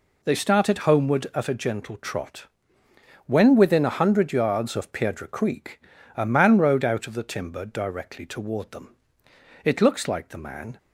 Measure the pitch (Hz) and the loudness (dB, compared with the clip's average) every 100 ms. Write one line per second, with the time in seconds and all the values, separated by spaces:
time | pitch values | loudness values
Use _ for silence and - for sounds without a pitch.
0 | _ _ - 147 - 202 202 202 - 151 | _ _ -4 -2 2 2 2 0 4 4
1 | 139 143 135 147 139 120 123 107 - 107 | 2 -2 -2 -6 -4 -4 -4 -6 -10 -14
2 | - - - - - _ _ _ _ _ | -8 -8 -8 -16 -20 _ _ _ _ _
3 | _ _ - 135 233 254 185 165 143 - | _ _ -2 4 6 8 6 6 2 2
4 | 180 208 170 131 113 101 117 107 - - | 2 2 0 0 0 -2 -4 -6 -8 -4
5 | 107 95 80 - 214 120 - - _ - | -4 -4 -12 -4 -4 -4 -14 -20 _ -20
6 | - - 110 127 196 220 151 139 131 113 | -14 -6 -2 4 6 6 4 2 0 -2
7 | - 113 113 107 87 87 98 107 101 90 | -4 -10 -8 -10 -8 -10 -10 -6 -6 -8
8 | - - - 123 107 107 - - - _ | -14 -16 -14 -10 -8 -8 -8 -16 -20 _
9 | _ _ _ _ _ - 156 - 240 294 | _ _ _ _ _ -4 -4 2 2 2
10 | - 87 - 80 76 71 76 - _ | -6 -6 -8 -14 -12 -12 -14 -16 _